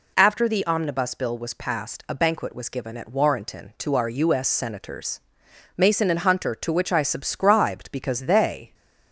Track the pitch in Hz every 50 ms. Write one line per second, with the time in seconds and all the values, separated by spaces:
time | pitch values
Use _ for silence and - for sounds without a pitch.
0 | _ _ _ - 190 208 - - 240 226 220 202 - 170 165 160 160 147 127 131
1 | 123 123 - _ 131 117 120 113 117 117 - _ - 131 120 110 110 - - -
2 | - - 135 135 170 165 165 - - - - 123 120 - - 127 110 113 113 117
3 | - - 127 135 143 151 139 113 101 - - 87 - 104 - _ - 151 139 127
4 | 117 117 117 131 151 170 147 127 131 - - - 131 117 107 95 - - 69 64
5 | - - - - _ _ _ _ _ _ - - - _ _ - 180 202 208 -
6 | 220 185 170 170 170 190 180 185 - 135 113 _ - - 160 175 180 - 190 160
7 | 143 - - 147 - - - _ - 196 214 220 156 107 95 101 - - - 131
8 | - 135 123 120 131 127 185 220 180 110 82 67 - - _ _ _ _ _ _
9 | _ _